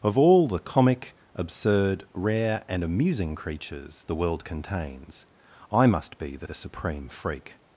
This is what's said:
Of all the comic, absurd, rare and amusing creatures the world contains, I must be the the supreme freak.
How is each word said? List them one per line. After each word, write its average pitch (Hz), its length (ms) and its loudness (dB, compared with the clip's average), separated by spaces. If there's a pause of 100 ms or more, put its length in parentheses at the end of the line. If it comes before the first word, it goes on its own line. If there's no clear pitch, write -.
Of 104 140 2
all 170 300 6
the 95 100 -2
comic, - 580 2 (200)
absurd, 98 760 2
rare 107 540 -2
and 92 160 -2
amusing 92 520 0
creatures 76 720 -12
the 85 80 -2
world 82 280 -2
contains, 76 840 -8 (440)
I 117 140 6
must 98 320 2
be 71 180 -8
the - 120 -12
the - 120 -10
supreme 73 560 -8
freak. - 480 -10 (180)